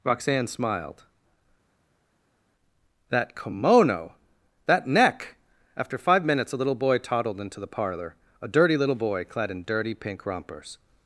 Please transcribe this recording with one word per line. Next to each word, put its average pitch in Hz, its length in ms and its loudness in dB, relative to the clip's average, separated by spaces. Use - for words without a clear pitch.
Roxanne 127 440 0
smiled. 101 580 -6
That - 280 -2
kimono! 110 760 2
That 165 220 2
neck! - 480 2
After - 220 -6
five 180 280 2
minutes 143 280 0
a 131 40 -4
little 131 180 0
boy 131 220 2
toddled 117 420 -2
into 101 200 -10
the 98 80 -8
parlor 87 480 -6
a 120 60 -10
dirty 156 280 4
little 139 200 0
boy 104 280 -2
clad 104 280 -4
in 90 120 -8
dirty 110 300 -2
pink 98 320 -10
rompers. 87 540 -10